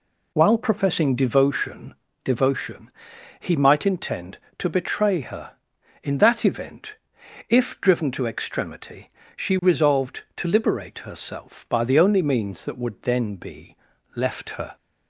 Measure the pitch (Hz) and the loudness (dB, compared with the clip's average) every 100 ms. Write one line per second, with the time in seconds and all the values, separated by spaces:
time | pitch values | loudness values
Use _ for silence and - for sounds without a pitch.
0 | _ _ _ 156 175 226 - 196 190 - | _ _ _ 2 4 4 0 0 0 2
1 | 147 127 127 139 139 - - - 135 - | 0 2 2 4 4 0 -6 -8 -16 -18
2 | _ _ - 123 135 135 - - 107 _ | _ _ -4 0 0 0 -8 -14 -20 _
3 | - - - - - 151 135 147 202 185 | -20 -20 -20 -12 -2 4 4 4 2 -2
4 | - 101 90 - _ - 165 170 - - | -4 -6 -8 -16 _ -6 -2 -2 -4 0
5 | 208 180 - 90 - _ _ _ _ _ | 0 0 -6 -12 -12 _ _ _ _ _
6 | 143 139 214 233 202 120 - - - - | -4 2 2 4 0 0 -10 -12 -18 -20
7 | _ _ - - - 247 - - 190 175 | _ _ -20 -20 2 2 2 0 2 2
8 | 143 - 120 110 - - 90 78 - 98 | 0 -2 -4 -4 -6 -6 -6 -10 -16 -16
9 | - _ - - - 185 180 139 147 139 | -18 _ -20 -10 -2 2 4 4 4 4
10 | 131 - - - 170 208 220 120 90 - | 0 -8 -16 -8 0 2 2 -2 -6 -14
11 | 101 - - 92 - - - 117 117 139 | -12 -12 -10 -12 -12 -20 -2 -2 4 4
12 | 190 202 147 127 101 95 - 123 120 110 | 4 4 2 0 0 -6 -10 -6 -6 -4
13 | - 123 107 95 87 73 85 _ _ _ | -2 0 -2 -6 -10 -14 -18 _ _ _
14 | _ 120 127 - - - 82 - _ _ | _ -4 -4 -4 -12 -8 -10 -10 _ _